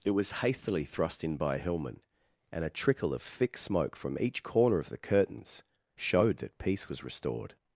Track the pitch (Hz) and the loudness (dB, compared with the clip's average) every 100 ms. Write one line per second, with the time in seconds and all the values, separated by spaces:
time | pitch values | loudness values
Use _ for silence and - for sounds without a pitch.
0 | 202 101 - - 127 131 - 90 73 - | 2 2 2 0 0 0 -2 -2 -2 -2
1 | 80 - 80 73 73 69 87 85 65 50 | -2 0 -4 -2 0 0 -2 -2 -4 -10
2 | _ _ _ _ _ 82 80 - - 135 | _ _ _ _ _ -6 -4 0 2 2
3 | 80 64 - - 123 - - 90 69 - | 0 -2 -6 -2 -2 0 0 2 0 -4
4 | - 69 123 - - 113 120 92 67 - | -6 -2 -2 -2 0 4 4 2 -2 -10
5 | - 101 - 113 - - _ _ _ - | 2 4 4 -2 -8 -8 _ _ _ -6
6 | - 90 110 82 - _ 95 98 - 67 | 2 4 4 2 -6 _ -2 0 -2 -6
7 | 65 - 69 57 50 - _ | -6 -4 -4 -4 -8 -16 _